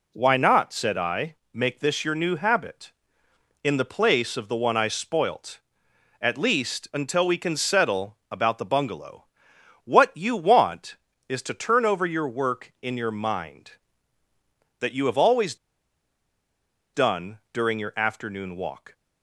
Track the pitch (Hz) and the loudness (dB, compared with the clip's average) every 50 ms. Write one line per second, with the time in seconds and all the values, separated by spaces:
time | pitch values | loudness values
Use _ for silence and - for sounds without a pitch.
0 | _ _ _ 104 120 131 135 131 135 190 254 190 - - - - - 110 98 90 | _ _ _ 2 4 4 4 6 6 6 6 4 2 0 -8 -4 -2 -2 -2 0
1 | 87 85 87 101 139 160 156 _ _ _ - 113 127 127 120 _ 143 151 147 - | -2 -2 -2 -4 -6 -8 -10 _ _ _ -6 -2 -2 -2 -2 _ -2 -2 -2 -2
2 | - 156 156 156 165 180 180 147 170 214 240 202 131 - - _ - - _ _ | -4 -4 -4 -2 -2 -2 -2 -2 0 0 0 0 -2 -8 -16 _ -20 -20 _ _
3 | _ _ _ _ _ _ _ _ _ _ _ _ - 147 143 131 127 - - - | _ _ _ _ _ _ _ _ _ _ _ _ -2 0 0 0 -2 -4 0 0
4 | 208 240 165 120 117 - - 127 107 101 120 117 120 117 113 113 110 107 - - | 4 4 4 2 2 -2 -6 -8 -6 -4 -4 0 0 0 2 2 0 0 -2 -6
5 | - _ 165 160 135 95 78 - - - - - _ _ _ _ _ _ _ _ | -8 _ -2 0 0 0 -4 -8 -16 -20 -20 -20 _ _ _ _ _ _ _ _
6 | _ _ _ _ 117 120 113 127 175 254 220 143 120 - - - - - - 143 | _ _ _ _ -2 -2 -2 0 0 0 0 0 -2 -4 -8 -10 -10 -8 -6 -6
7 | 143 131 - 175 185 180 175 170 - 180 160 - - - 196 196 175 123 101 95 | -6 -2 0 0 2 2 0 0 -2 -4 -2 -2 -2 2 2 2 4 2 0 -2
8 | 98 104 - _ _ _ 107 92 117 113 113 - 113 92 131 139 143 117 92 73 | -4 -8 -14 _ _ _ -4 0 0 0 0 -2 -4 0 0 0 0 -2 -6 -10
9 | 71 69 - - _ _ _ _ _ _ _ _ _ - - _ _ 117 139 220 | -12 -16 -18 -20 _ _ _ _ _ _ _ _ _ -20 -20 _ _ 6 6 6
10 | 277 - _ 151 175 233 254 202 156 185 240 240 123 87 85 85 - - - _ | 6 6 _ -6 -4 -4 -4 0 4 6 6 6 6 2 -2 -10 -16 -20 -20 _
11 | _ _ _ _ _ _ 131 127 - - - _ - - 226 247 233 214 208 175 | _ _ _ _ _ _ -8 -6 -6 -8 -8 _ -2 2 2 2 2 2 0 0
12 | 185 175 160 160 156 135 113 131 139 127 123 - - - _ _ - 127 127 120 | -2 -4 -2 -4 -4 -4 -4 -2 -2 -2 -2 -4 -10 -20 _ _ -8 -6 -6 -4
13 | 117 113 110 104 107 110 107 92 82 78 69 67 _ - - _ _ _ _ _ | -4 -4 -4 -4 -4 -2 -2 -4 -6 -10 -16 -20 _ -20 -20 _ _ _ _ _
14 | _ _ _ _ _ _ _ _ _ _ _ _ _ _ _ _ 123 120 120 131 | _ _ _ _ _ _ _ _ _ _ _ _ _ _ _ _ -8 -6 -4 -2
15 | 139 127 104 135 165 220 254 247 214 165 - _ _ _ _ _ _ _ _ _ | -2 0 2 4 4 4 4 4 0 -2 -4 _ _ _ _ _ _ _ _ _
16 | _ _ _ _ _ _ _ _ _ _ _ _ _ _ _ _ _ _ _ 139 | _ _ _ _ _ _ _ _ _ _ _ _ _ _ _ _ _ _ _ 2
17 | 131 113 95 85 87 98 110 107 _ _ - 120 117 113 110 110 104 104 _ 110 | 2 2 2 -2 -6 -10 -16 -18 _ _ -6 -2 -2 -2 -2 -2 -6 -8 _ -2
18 | 110 110 - - - 110 98 98 98 92 87 92 90 76 65 - _ - _ _ | -2 -2 -2 -4 -12 -10 -8 -8 -8 -8 -8 -8 -8 -8 -8 -12 _ -20 _ _
19 | _ _ _ _ | _ _ _ _